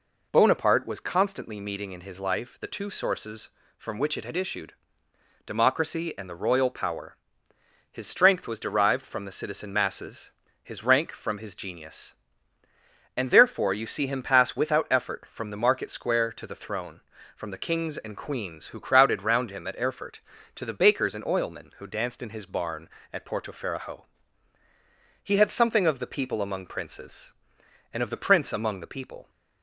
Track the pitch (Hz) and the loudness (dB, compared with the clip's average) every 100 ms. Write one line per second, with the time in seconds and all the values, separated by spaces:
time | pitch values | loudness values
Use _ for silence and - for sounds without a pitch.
0 | _ _ _ 156 214 170 107 120 113 107 | _ _ _ 6 6 6 4 4 2 -6
1 | - 180 202 - 110 104 101 98 98 90 | -2 0 0 -2 -8 -6 -6 -4 -6 -8
2 | 92 92 95 95 120 - 107 - 196 - | -10 -4 0 0 -2 -10 -10 -6 -8 -4
3 | 113 98 107 107 - _ _ _ - 107 | -2 -2 -4 -10 -12 _ _ _ -8 -2
4 | 151 123 110 160 185 92 80 _ _ _ | -2 -2 -4 -4 -4 -6 -10 _ _ _
5 | _ _ _ _ - 110 120 - 156 165 | _ _ _ _ -6 4 4 4 -2 -2
6 | 170 - 95 87 107 127 127 - 92 82 | -6 -8 -10 -2 2 4 2 0 -4 -4
7 | 80 - _ _ _ _ _ _ _ - | -10 -18 _ _ _ _ _ _ _ -12
8 | 107 - 185 185 - 113 104 104 101 131 | -10 4 6 6 -2 -4 0 4 4 2
9 | - 107 101 - 107 98 101 101 98 - | -2 -8 -6 -6 -6 -6 -4 0 0 -2
10 | 87 120 - _ _ _ - 110 117 131 | -10 -12 -20 _ _ _ -14 -6 2 2
11 | - - - 104 107 - 98 87 78 - | 2 -6 -6 -6 -10 -10 -12 -10 -12 -14
12 | - _ _ _ _ _ _ _ _ _ | -14 _ _ _ _ _ _ _ _ _
13 | _ - 131 202 247 - 101 104 110 - | _ -4 6 8 8 4 0 0 -2 -4
14 | 135 135 127 131 123 - 151 156 - 131 | -2 -2 4 6 6 2 2 2 4 0
15 | - - - - 107 104 120 131 - - | 0 -10 -12 -8 -6 2 2 2 -2 -4
16 | 120 117 113 110 104 98 - 98 87 78 | 0 0 0 -4 -10 -10 -6 -6 -6 -14
17 | _ - - _ 104 95 - 165 165 143 | _ -20 -20 _ -10 -8 -2 -2 -2 -6
18 | 110 104 - 135 95 80 - 113 - 131 | -10 -10 -6 -4 -6 -10 -12 -10 4 6
19 | 135 104 101 120 120 98 87 - 127 - | 8 4 2 0 0 -6 -8 -2 -4 -4
20 | - - _ - - - 117 101 202 208 | -14 -14 _ -20 -20 -8 -8 4 4 4
21 | 104 104 - 180 98 80 - - 104 107 | -2 -2 -2 0 -2 -6 -16 -14 -8 -4
22 | 120 - 120 110 92 92 85 78 82 - | -4 -4 -8 -8 -4 -4 -2 -6 -12 -20
23 | - 90 - 107 - - 92 85 - 73 | -12 -12 -4 -6 -6 -6 -4 -4 -6 -12
24 | _ _ _ _ _ _ _ _ _ _ | _ _ _ _ _ _ _ _ _ _
25 | _ _ - 202 208 - 120 220 - - | _ _ 0 4 4 4 4 4 2 0
26 | - - 131 110 101 95 92 - 85 - | -4 -4 -2 0 0 -2 -4 -8 -8 -10
27 | - - - _ _ _ _ _ _ 117 | -12 -12 -16 _ _ _ _ _ _ -4
28 | 113 - - 190 - 110 113 98 85 135 | -4 -4 4 4 4 -2 -2 -4 -8 -10
29 | 127 - - _ _ _ | -10 -12 -16 _ _ _